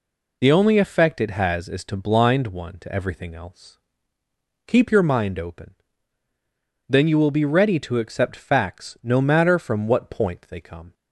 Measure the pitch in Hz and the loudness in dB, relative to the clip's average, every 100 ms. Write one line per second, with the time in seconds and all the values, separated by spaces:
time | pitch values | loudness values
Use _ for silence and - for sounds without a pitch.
0 | _ _ _ _ 127 165 214 214 190 - | _ _ _ _ 4 4 4 2 0 0
1 | 165 - 107 101 90 87 90 90 - 98 | 0 0 -6 -2 -2 -2 -6 -12 -8 -8
2 | 104 113 120 135 120 90 85 - - 98 | 0 2 4 2 -4 -10 -14 -16 -8 -6
3 | 92 82 87 82 87 _ - _ _ _ | -6 -8 -12 -14 -16 _ -20 _ _ _
4 | _ _ _ _ _ _ - 233 247 214 | _ _ _ _ _ _ 0 2 4 2
5 | 170 127 101 85 85 - - _ _ _ | 4 0 -2 -4 -8 -12 -20 _ _ _
6 | _ _ _ _ _ _ _ _ - 131 | _ _ _ _ _ _ _ _ 0 2
7 | 160 156 151 143 147 160 214 170 - 120 | 4 2 2 0 0 2 2 0 -2 -4
8 | 113 - 127 - _ 135 95 - - - | -4 -4 -4 -4 _ 0 0 -8 -20 -14
9 | 117 127 139 156 170 175 - 107 107 127 | -2 0 2 2 2 0 -2 -4 0 -2
10 | - - 101 87 _ 90 - 82 85 _ | -2 -4 -4 -4 _ -16 -16 -18 -18 _
11 | _ | _